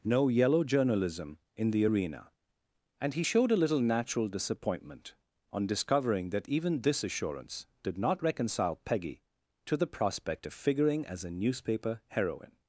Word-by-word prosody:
No 125 +6 +4
yellow 130 +6 +5
journalism 95 - +1 0.2
in 110 +1 +1
the 105 0 +3
Arena." 100 -8 0 0.7
And 140 +1 -1
he 170 +4 -1
showed 230 +9 +4
a 225 - +6
little 155 -5 +3
natural 115 -1 +1
disappointment 95 -1 -5 0.4
on 100 0 -2
discovering 105 -3 +1
that 100 - -3
even 160 0 0
this 145 +2 +2
assurance - - -5 0.2
did - - -4
not 180 - 0
reconcile 115 - 0
Peggy - - -4 0.4
to - - 0
the - - +1
prospect - - -3
of - - -9
figuring 150 +2 +1
as 90 -5 -8
a 90 - -8
newspaper 110 +2 -2
heroine. - - -3
115 Hz, 150 wpm, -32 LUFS, 100-145 Hz, 0.7 s, a